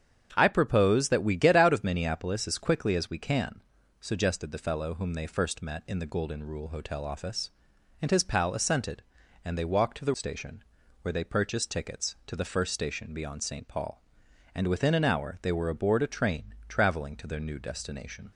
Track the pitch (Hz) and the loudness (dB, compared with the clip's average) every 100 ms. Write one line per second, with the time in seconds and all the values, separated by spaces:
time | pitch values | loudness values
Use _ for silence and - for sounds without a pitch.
0 | _ _ _ - 175 - 143 117 98 117 | _ _ _ 4 4 6 4 6 6 6
1 | 139 120 104 90 156 175 170 127 95 87 | 4 2 2 4 6 8 8 6 0 0
2 | 82 80 90 107 - - - - 110 87 | 0 -2 -2 -4 -4 -4 0 2 2 2
3 | - - - 143 - - _ _ _ _ | 0 -8 -2 0 -2 -8 _ _ _ _
4 | - 101 95 - 76 78 - 78 78 85 | -6 2 2 2 -6 -6 -2 -2 -2 -2
5 | 92 80 78 - 87 - 80 80 - 95 | -2 -2 -4 -2 -2 -2 -6 -8 -6 -6
6 | 80 90 80 76 76 78 76 78 - 73 | -2 -4 -4 -6 -8 -8 -8 -8 -6 -6
7 | 71 71 92 - - _ _ _ _ - | -6 -6 -6 -8 -10 _ _ _ _ -8
8 | 147 185 - 214 92 107 - 156 - - | 0 0 2 2 2 0 0 0 -2 -10
9 | _ _ _ - 85 85 82 98 120 - | _ _ _ -10 -4 -2 2 2 2 0
10 | 139 131 - - - 92 _ _ _ - | -2 -2 -4 -8 -12 -14 _ _ _ -8
11 | 87 85 82 107 98 117 - - - - | -4 -4 0 0 0 -2 -4 -4 -6 -8
12 | - - - - 90 92 90 - 76 - | -8 -8 -10 -6 -2 0 0 -2 -4 -4
13 | 92 78 76 73 - 71 - 78 73 - | -8 -8 -6 -6 -8 -8 -6 -6 -6 -10
14 | _ _ _ - - - 92 90 139 165 | _ _ _ -20 -10 -2 0 2 4 4
15 | 151 78 71 - 92 85 82 78 98 113 | 4 2 -2 -4 0 0 0 0 2 2
16 | 143 - 113 78 - - - - 101 82 | 0 0 0 0 -6 -18 -6 2 4 2
17 | 71 73 78 78 78 73 60 - - 71 | -6 -10 -8 -6 -4 -6 -8 -8 -10 -10
18 | - - 101 | -12 -16 -16